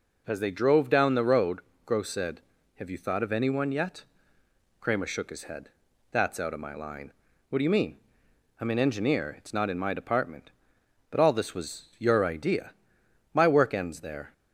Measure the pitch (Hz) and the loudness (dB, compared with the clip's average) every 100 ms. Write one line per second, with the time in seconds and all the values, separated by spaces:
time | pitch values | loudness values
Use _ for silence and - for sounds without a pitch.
0 | _ _ - 104 104 92 127 151 131 143 | _ _ -8 -4 -4 0 4 4 6 4
1 | 139 127 117 127 90 90 _ _ - 110 | 4 4 4 4 2 -2 _ _ -2 -2
2 | 98 101 87 78 _ _ _ _ 92 87 | -2 -4 -6 -6 _ _ _ _ -10 -8
3 | - 95 107 110 131 135 139 139 185 - | -4 -4 -2 0 0 0 -2 -4 -6 -8
4 | _ _ _ _ _ _ _ _ - 104 | _ _ _ _ _ _ _ _ -2 -2
5 | 92 - 90 78 - 76 - _ _ _ | -2 -6 -8 -12 -12 -12 -14 _ _ _
6 | _ 120 101 - 82 76 73 73 76 73 | _ -2 0 -2 -6 -6 -10 -10 -12 -12
7 | 69 _ _ _ _ 135 147 208 98 - | -16 _ _ _ _ -2 2 2 0 -6
8 | _ _ _ _ _ _ 113 117 139 104 | _ _ _ _ _ _ -4 2 2 2
9 | 113 135 73 - - 107 104 90 95 90 | 0 0 -4 -12 -8 -4 -2 -2 -4 -4
10 | - 120 87 73 - _ _ _ _ _ | 0 0 0 -10 -20 _ _ _ _ _
11 | _ - 156 110 - 92 78 - - _ | _ 4 4 4 -4 -6 -10 -12 -18 _
12 | 113 113 90 82 156 185 - _ _ _ | 2 4 2 -2 -2 -4 -6 _ _ _
13 | _ _ _ 151 165 147 131 101 87 76 | _ _ _ 4 6 6 4 0 -4 -8
14 | 80 73 73 _ _ | -12 -12 -12 _ _